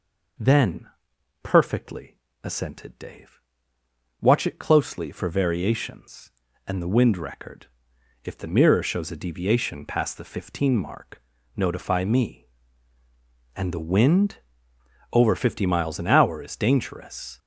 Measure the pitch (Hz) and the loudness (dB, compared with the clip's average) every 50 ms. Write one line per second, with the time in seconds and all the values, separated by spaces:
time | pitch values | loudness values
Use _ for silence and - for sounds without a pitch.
0 | _ _ _ _ _ _ _ - 110 123 143 147 127 95 90 - - - _ _ | _ _ _ _ _ _ _ -2 2 4 4 6 4 2 0 -6 -14 -18 _ _
1 | _ _ _ _ _ _ _ _ _ - - 170 - - - - _ - - - | _ _ _ _ _ _ _ _ _ 4 4 4 4 4 -4 -8 _ -10 -14 -14
2 | - - _ _ _ _ _ _ - 92 - - 90 76 73 - - - - _ | -14 -16 _ _ _ _ _ _ -10 -10 -6 -6 -8 -8 -8 -12 -16 -18 -16 _
3 | - - - - - _ _ _ _ _ _ _ _ _ _ _ _ _ _ _ | -16 -16 -16 -18 -20 _ _ _ _ _ _ _ _ _ _ _ _ _ _ _
4 | _ _ _ _ - 120 143 - - - - _ - - 156 151 131 - - - | _ _ _ _ 2 2 2 4 2 -6 -6 _ 2 4 4 4 4 0 -8 -8
5 | 85 76 - - - 87 82 95 92 87 85 87 90 104 117 - - - - - | -8 -8 -6 -6 -6 -2 0 0 0 0 0 0 0 -2 -2 -2 -6 -12 -14 -18
6 | _ - - - - - _ _ _ _ _ _ _ - 95 92 85 87 98 120 | _ -20 -20 -20 -20 -20 _ _ _ _ _ _ _ -6 -6 -4 -4 0 2 4
7 | 127 120 98 90 80 69 - _ - - - - - _ _ _ _ _ _ _ | 4 4 2 0 -6 -10 -10 _ -16 -16 -16 -18 -20 _ _ _ _ _ _ _
8 | _ _ _ _ _ - - _ - 80 90 110 156 170 117 90 82 - - 90 | _ _ _ _ _ -12 -12 _ -10 -2 2 4 6 6 4 2 0 -4 -6 -6
9 | 80 - 85 76 - 90 80 85 87 98 117 117 - - - 71 73 - - 82 | -6 -6 -10 -8 -8 -8 -6 -4 0 0 0 0 -2 -6 -10 -12 -12 -6 -6 -6
10 | 80 - - - 85 - - 90 - - - - 143 135 127 110 80 - - - | -6 -6 -10 -14 -16 -10 -10 -10 -10 -10 -6 -2 0 0 0 0 -2 -6 -10 -16
11 | - _ - _ _ _ _ _ _ _ _ 101 95 90 82 90 - - 92 90 | -18 _ -20 _ _ _ _ _ _ _ _ -2 -2 -2 -2 -4 -4 -2 -2 -2
12 | 95 98 113 131 117 - - - _ _ _ _ _ _ _ _ _ _ _ _ | 0 0 0 0 0 -2 -6 -18 _ _ _ _ _ _ _ _ _ _ _ _
13 | _ _ _ _ _ _ _ _ _ _ _ - 98 90 85 82 80 82 90 101 | _ _ _ _ _ _ _ _ _ _ _ -6 -6 -4 -4 -6 -4 0 4 4
14 | 117 143 170 190 202 196 - - _ _ _ _ _ _ _ _ _ _ _ _ | 4 6 4 4 2 0 -2 -10 _ _ _ _ _ _ _ _ _ _ _ _
15 | _ _ - 120 123 110 92 - - 117 - - 101 90 90 87 82 82 80 - | _ _ 2 4 4 4 2 2 0 -2 0 0 0 0 2 0 0 -4 -6 -6
16 | 85 92 123 151 135 92 80 78 73 - - _ 101 113 139 131 - - - - | 0 2 4 4 4 2 0 -10 -12 -14 -6 _ 0 2 2 0 0 -4 -14 -16
17 | - - - - - - - _ _ | -16 -16 -16 -16 -16 -16 -18 _ _